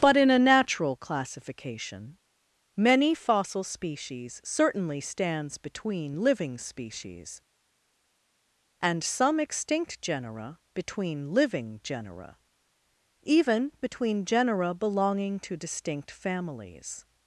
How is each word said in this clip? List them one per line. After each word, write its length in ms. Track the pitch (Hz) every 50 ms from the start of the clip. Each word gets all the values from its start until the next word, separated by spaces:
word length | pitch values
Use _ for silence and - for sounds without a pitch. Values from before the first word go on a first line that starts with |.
But 160 | - 277 269
in 140 | 277 277 262
a 80 | 262 254
natural 560 | 254 262 269 269 262 - - - 170 139 131
classification 1200 | _ - - 160 139 131 - - - - - 127 - - 135 117 110 - - 104 95 104 123 165 _ _ _ _ _ _ _ _ _ _ _ _
many 380 | - 208 240 262 262 285 311 330
fossil 500 | - - - 220 202 185 - - 196 185
species 800 | - - - - 165 147 - - - 131 123 120 120 - - _
certainly 560 | - - - 311 302 - 202 180 160 143 143
stands 600 | - - - - 190 170 160 156 147 143 - -
between 580 | - 147 _ - - 220 202 175 151 143 139
living 420 | 156 220 269 269 - 175 135 123 120
species, 840 | - - - - 123 110 - - - 101 87 87 85 - - - _ _ _ _ _ _ _ _ _ _ _ _ _ _ _ _ _ _ _ _ _ _ _ _ _ _ _ _
and 240 | - 175 170 170
some 380 | - - - - 254 277 311 311
extinct 640 | 302 - - - - - 302 320 349 - - _
genera 560 | - - 156 135 123 113 110 110 110 123 160 _ _ _ _
between 580 | 185 170 - - - 190 170 156 143 143 143
living 480 | 170 247 302 262 196 143 117 110 110 107
genera, 540 | _ - 143 117 110 98 85 90 85 71 - _ _ _ _ _ _ _ _ _ _ _ _ _ _ _ _ _
even 500 | _ - 294 330 311 254 220 226 262 294 _ _
between 460 | - 240 - - 247 226 214 202 190
genera 480 | - 226 233 254 247 214 185 180 175 175
belonging 640 | 175 220 214 202 196 196 202 202 196 196 196 196 190
to 160 | - - 190
distinct 540 | 156 170 165 - - _ 170 147 143 139 -
families. 960 | - - - 190 185 180 180 165 139 113 104 90 87 67 - - - - _ _ _ _ _